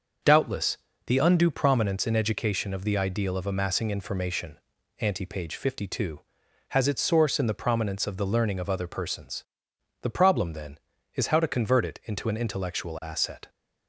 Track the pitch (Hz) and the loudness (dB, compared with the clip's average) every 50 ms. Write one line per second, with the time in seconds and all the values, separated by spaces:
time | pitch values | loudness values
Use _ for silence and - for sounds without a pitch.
0 | _ _ _ _ _ 143 151 160 - 113 104 80 - - - _ _ _ _ _ | _ _ _ _ _ 6 6 6 6 0 -4 -4 -4 -4 -6 _ _ _ _ _
1 | _ - 127 127 135 175 180 160 170 165 - - - 139 135 120 110 101 98 95 | _ 0 2 4 6 4 6 6 4 2 2 2 2 2 4 4 2 0 0 -2
2 | - 113 113 110 107 110 107 - - 110 98 - - 98 95 95 95 107 101 98 | 0 0 2 2 2 0 -2 0 0 -2 -2 -2 -4 -4 -4 -2 -2 0 0 2
3 | 95 98 92 104 98 95 90 95 90 101 95 98 98 98 - - 117 107 101 101 | 0 0 0 0 -2 0 -2 -2 -2 -2 -2 0 0 0 -2 -2 -2 -2 -2 -4
4 | - - 101 92 90 90 - - - 80 73 _ _ _ _ _ _ _ _ _ | -4 -4 -4 -2 -2 -2 -2 -4 -6 -8 -14 _ _ _ _ _ _ _ _ _
5 | 113 104 95 - 95 - - 98 85 80 - - - 135 - - 107 92 - - | -2 -2 -2 -2 -6 -6 -4 -6 -6 -6 -8 -4 -4 -4 -2 -2 -8 -6 -2 -4
6 | 104 87 92 87 _ _ _ _ _ _ _ _ _ _ - 135 123 139 - - | -2 -4 -4 -8 _ _ _ _ _ _ _ _ _ _ 0 2 2 2 0 -2
7 | - - 170 160 156 143 - - 131 110 107 - - 123 117 113 110 104 98 98 | -2 2 4 4 4 2 2 0 0 -2 -2 -2 0 0 0 2 0 -2 -2 -4
8 | - 110 95 92 101 95 104 117 117 107 98 92 87 92 95 90 92 87 - - | -4 -6 -2 -2 -2 0 2 2 2 0 0 -2 -2 -2 -2 -2 -2 -6 -4 -6
9 | 90 - - - 73 67 - - - _ _ _ _ _ _ _ _ _ _ _ | -6 -6 -6 -10 -10 -12 -12 -12 -12 _ _ _ _ _ _ _ _ _ _ _
10 | - 123 - - 180 190 175 127 92 85 78 78 76 73 73 - _ _ _ _ | -6 -6 2 4 4 4 6 4 0 -2 -2 -6 -8 -10 -12 -16 _ _ _ _
11 | _ _ _ - 120 - - 160 160 - - 127 113 101 127 123 95 82 - - | _ _ _ -4 0 2 2 2 2 2 0 0 2 4 4 2 2 0 -6 -8
12 | _ - 104 - - 113 104 110 120 107 - 98 92 90 - - - 87 80 78 | _ -6 -6 -2 -2 -2 -2 0 -2 -2 -2 -2 -4 -2 -4 -6 -6 -6 -8 -6
13 | 80 80 78 - - - 71 - - - _ _ _ _ _ _ _ | -8 -6 -4 -4 -4 -4 -6 -14 -16 -20 _ _ _ _ _ _ _